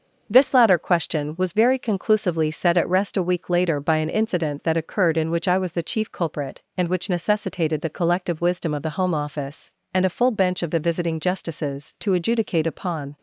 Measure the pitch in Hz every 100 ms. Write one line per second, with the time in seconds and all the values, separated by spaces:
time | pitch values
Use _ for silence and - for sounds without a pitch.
0 | _ _ _ 220 277 262 226 180 - 175
1 | - 156 147 160 185 214 240 262 - 196
2 | - 214 190 165 156 - 175 175 - 185
3 | 202 196 175 180 - 175 180 147 143 156
4 | 156 208 220 175 151 147 170 160 - -
5 | 175 160 160 165 185 185 185 - - 214
6 | 214 - 165 - 135 - _ - 175 180
7 | - 175 - 208 - - 156 151 160 -
8 | 170 180 - 160 175 180 156 147 156 151
9 | 185 160 147 - 139 - - _ _ 190
10 | 185 - 254 214 185 180 160 165 160 165
11 | 170 160 180 185 - - 147 139 - _
12 | - 180 170 233 - 170 156 - 214 160
13 | 143 147